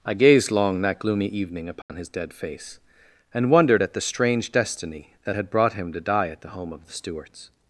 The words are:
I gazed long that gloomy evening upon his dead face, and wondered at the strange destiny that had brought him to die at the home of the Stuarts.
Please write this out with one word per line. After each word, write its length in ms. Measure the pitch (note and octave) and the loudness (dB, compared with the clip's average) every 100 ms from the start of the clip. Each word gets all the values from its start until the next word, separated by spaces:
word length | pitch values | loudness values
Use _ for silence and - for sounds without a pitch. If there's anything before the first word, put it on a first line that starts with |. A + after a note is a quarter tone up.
I 120 | - | -6
gazed 340 | G2+ C3+ C#3 - | 6 8 8 6
long 320 | G#2 G2+ F#2 | 0 2 0
that 160 | G2 F#2 | -2 -2
gloomy 300 | G#2+ G#2 G2+ | -2 -2 -2
evening 420 | G2+ F#2 F2 E2+ | -4 -6 -8 -10
upon 260 | F2 - | -14 -14
his 140 | F2+ E2+ | -12 -10
dead 240 | F#2 D#2+ | -10 -10
face, 460 | - E2+ C#2+ - - _ _ _ _ _ | -10 -10 -10 -16 -20 _ _ _ _ _
and 160 | A#2+ B2 | -4 4
wondered 320 | E3 D#3 G#2+ | 6 6 4
at 140 | F#2+ | 2
the 60 | G#2 | -2
strange 520 | - - A#2+ A#2+ - | -8 0 0 0 0
destiny 640 | B2+ G#2+ - E2 D#2 - _ | -2 -2 -6 -12 -14 -18 _
that 100 | - | -6
had 180 | G2+ G2+ | -6 -2
brought 220 | A2 A2+ | 0 0
him 220 | G#2+ F2 | 0 -8
to 80 | E2 | -6
die 260 | E2 G#2 F2 | -2 0 -2
at 140 | D#2+ | -8
the 80 | D#2 | -14
home 240 | F#2 F2 | -12 -12
of 120 | D#2 E2 | -14 -16
the 60 | |
Stuarts. 580 | - - D#2+ D2 - - _ | -14 -10 -12 -12 -20 -20 _